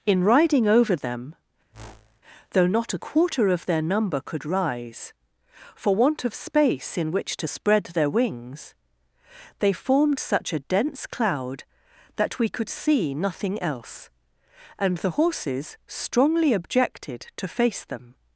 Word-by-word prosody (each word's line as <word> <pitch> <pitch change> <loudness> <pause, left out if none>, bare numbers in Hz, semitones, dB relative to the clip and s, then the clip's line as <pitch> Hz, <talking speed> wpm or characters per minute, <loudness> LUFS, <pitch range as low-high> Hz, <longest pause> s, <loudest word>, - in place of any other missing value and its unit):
In 190 -4 +3
riding 265 - +5
over 215 -2 +5
them, 125 +1 -7 1.2
though 180 -2 +4
not 225 +5 0
a - - -3
quarter 305 - +1
of 180 -2 0
their 160 -3 +1
number 185 -3 0
could 150 +1 -8
rise, 150 -10 -3 0.6
for 200 - +1
want 260 +7 +2
of 245 - -2
space 300 -10 0
in 160 -2 -1
which 195 - -2
to 155 - -4
spread 210 +7 +2
their 165 -4 0
wings, 145 - -3 0.8
they 200 -1 +3
formed 275 - +2
such 165 - -1
a 150 - -1
dense 225 - -1
cloud 135 - -3 0.5
that - - -1
we 230 -2 +2
could 225 0 -5
see 245 - +1
nothing 195 +5 -3
else, 145 -9 -6 0.7
and 190 -3 +1
the 185 +2 -1
horses 155 - -1
strongly 300 +1 +2
objected 250 - -2
to - - -5
face 240 -4 -1
them. 120 0 -12
195 Hz, 140 wpm, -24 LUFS, 155-245 Hz, 1.2 s, riding